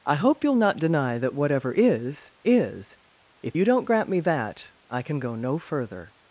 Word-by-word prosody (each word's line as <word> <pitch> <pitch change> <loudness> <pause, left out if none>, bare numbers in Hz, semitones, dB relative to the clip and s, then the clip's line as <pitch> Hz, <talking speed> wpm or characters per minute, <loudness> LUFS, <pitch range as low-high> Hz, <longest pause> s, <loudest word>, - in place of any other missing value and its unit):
I 145 - +2
hope 280 - +2
you'll 285 -3 +3
not 210 -4 +3
deny 145 -7 0
that 130 +1 -2
whatever 140 -3 0
is, 140 - +1
is. 240 +3 +1 0.5
If 160 - -4
you 185 +4 +3
don't 250 +1 +3
grant 220 -3 +1
me 180 -2 +1
that, 165 -4 -3 0.2
I 125 0 -3
can 145 +3 -5
go 125 -3 -6
no 125 +6 -3
further. 120 - -8
150 Hz, 190 wpm, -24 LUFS, 125-210 Hz, 0.5 s, you'll